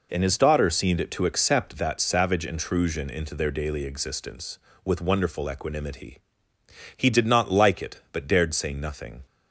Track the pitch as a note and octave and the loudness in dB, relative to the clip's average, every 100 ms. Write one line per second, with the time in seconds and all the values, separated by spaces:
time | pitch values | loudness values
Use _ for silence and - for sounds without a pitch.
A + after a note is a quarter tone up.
0 | _ F2 F#2+ - C#3 D3+ F#2+ - F#2 E2+ | _ 0 0 4 6 6 4 2 0 0
1 | - - F2+ - - C#3 - - D#2+ - | -2 -2 -2 0 2 0 0 -4 -4 -2
2 | - F2 F2+ F2+ D#2 D#2 - F2+ F2 D#2 | -2 0 2 0 -2 -6 -2 0 0 -2
3 | C#2 B1+ D2+ D2+ D2+ C#2+ D2+ D2+ C#2 C#2+ | -6 -6 -8 -4 -2 -2 -4 -4 -6 -6
4 | C2+ C2 - G1+ - - _ _ F#2 E2+ | -6 -6 -10 -12 -14 -14 _ _ -4 -2
5 | F2 G2 F2 - D2 C#2 D#2 D2+ D2 C#2 | 0 0 0 -2 -6 -6 -6 -6 -6 -10
6 | - - _ _ _ _ _ - - - | -16 -18 _ _ _ _ _ -20 -20 0
7 | B2+ A#2 A2+ A#2+ A2 F#2+ G#2+ F2+ C2 - | 4 4 4 2 4 6 6 4 -8 -12
8 | _ D#2 C#2 F2+ E2 - D2+ C#2+ D2+ - | _ -10 0 2 2 -2 -6 -6 -8 -8
9 | A#1 A#1 B1+ _ _ | -12 -14 -20 _ _